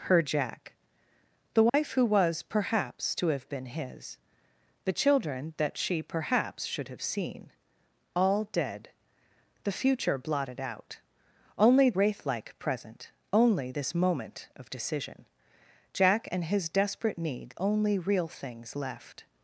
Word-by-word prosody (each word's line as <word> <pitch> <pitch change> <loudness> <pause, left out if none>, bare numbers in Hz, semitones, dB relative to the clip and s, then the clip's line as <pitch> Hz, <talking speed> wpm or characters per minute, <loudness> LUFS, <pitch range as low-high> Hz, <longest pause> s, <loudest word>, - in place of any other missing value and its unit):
Her 175 -3 +6
Jack. 140 -4 -3 0.8
The 225 - +7
wife 285 +6 +3
who 255 - +3
was, 190 -8 +3
perhaps, 215 +1 -1
to 175 - 0
have 140 -5 -1
been 130 -2 -6
his. 135 +1 -8 0.7
The 190 - +1
children 160 - +2
that 150 -2 -1
she, 170 -4 0
perhaps, 165 +11 -1
should - - -4
have - - -10
seen. - - -4 0.6
All 195 +4 +3
dead. - - -4 0.7
The 200 - 0
future 260 - +1
blotted 135 -2 -3
out. 125 -5 -8 0.6
Only 255 +4 +7
wraith 205 0 +1
like 125 -6 -4
present; - - -6 0.2
only 215 - +4
this 145 +5 -3
moment 180 0 -1
of - - -16
decision; - - -5 0.7
Jack 190 +4 +4
and 175 -1 -2
his 185 -1 0
desperate 200 +2 0
need 130 -6 -5
only 210 +1 +2
real 180 -2 0
things 120 -5 -10
left. 135 -3 -8
180 Hz, 135 wpm, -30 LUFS, 140-210 Hz, 0.8 s, The